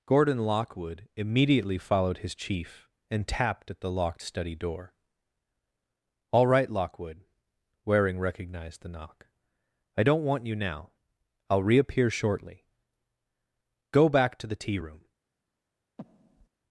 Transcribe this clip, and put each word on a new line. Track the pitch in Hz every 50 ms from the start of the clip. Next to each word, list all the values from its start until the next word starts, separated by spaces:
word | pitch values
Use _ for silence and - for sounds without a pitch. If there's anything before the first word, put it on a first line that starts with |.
| _
Gordon | - 131 143 151 143 139 117
Lockwood | 110 107 104 107 113 - - 98 85 82 82 - 107 _ _
immediately | - 104 107 110 127 139 139 143 123 98 98 95
followed | 90 - - 104 95 92 92 90 -
his | - 90 -
chief | - - - 101 87 80 - - - _ _ _ _ _ _
and | 110 107 98
tapped | - - - 127 113 98 _ _ -
at | 95 _
the | - 92
locked | 90 92 87 85 82 -
study | - - - 98 85 85 82
door. | 80 87 85 82 87 90 92 _ _ _ _ _ _ _ _ _ _ _ _ _ _ _ _ _ _ _ _ _ _ _ _ _ _ _ _
"All | - 120 127
right, | 123 127 135 131 -
Lockwood," | 107 98 90 - - - 87 80 78 85 _ _ _ _ _ _ _ _ _ _ _ _ _
Waring | 107 104 104 101 95 92 92
recognized | 92 92 - - 95 90 90 85 80 82 - -
the | - 87
knock. | 85 80 78 78 _ _ - _ _ _ _ _ _ _ _ _ _ _ _ _ _
"I | - 107
don't | 135 151 165
want | 156 139 139 135 120
you | 113 110
now. | 107 104 92 76 76 - - _ _ _ _ _ _ _ _ _ _ _ _
I'll | 98 98 95
reappear | 104 117 135 139 - - 131 123 117
shortly. | - - - 107 98 87 - 87 90 _ _ _ _ _ _ _ _ _ _ _ _ _ _ _ _ _ _ _ _ _ _ _ _ _ _ _
Go | - 135 156 160
back | 139 139 127 123 - _
to | -
the | 107 107
tea | - - - 104
room." | 92 80 78 78 78 _ _ _ _ _ _ _ _ _ _ _ _ _ _ _ _ _ _ _ - - _ _ _ _ _ _ _ _ _ _ _ _ _